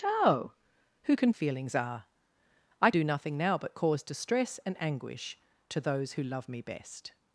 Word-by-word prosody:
Oh! 410 0 +4 0.5
who 295 - +6
can 255 -4 +6
feelings 135 - -3
are! 120 -3 -1 0.8
I - - +9
do 170 -2 +4
nothing 150 0 -1
now 180 +3 +3
but - - -9
cause 155 -4 +2
distress 240 - -1
and 190 -1 -4
anguish 140 -7 -5 0.3
to - - -2
those 135 -2 -1
who 150 - -3
love 130 -2 -6
me 120 -1 -7
best!" - - -11
150 Hz, 165 wpm, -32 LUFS, 130-190 Hz, 0.8 s, I